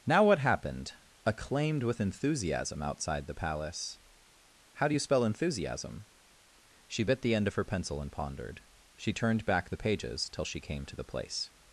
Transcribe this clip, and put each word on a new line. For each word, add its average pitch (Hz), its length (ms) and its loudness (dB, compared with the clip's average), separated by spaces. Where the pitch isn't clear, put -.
"Now 175 180 8
what 208 160 8
happened? 78 540 0
Acclaimed 147 580 0
with 117 180 0
enthusiasm 98 800 0
outside 73 460 -2
the 76 80 -8
Palace 78 640 -6
how 143 60 2
do 151 80 2
you 147 60 2
spell 131 260 4
'enthusiasm'?" 101 800 -2
She - 160 -2
bit 127 180 2
the 117 140 4
end 104 140 4
of - 60 -4
her 101 100 0
pencil 85 360 -2
and 71 100 -6
pondered. 69 500 -8
She - 180 -2
turned 113 320 2
back 90 240 2
the 95 80 -4
pages 87 520 -2
till - 160 -4
she - 160 -8
came 71 240 -6
to - 100 -14
the - 80 -8
place. - 480 -6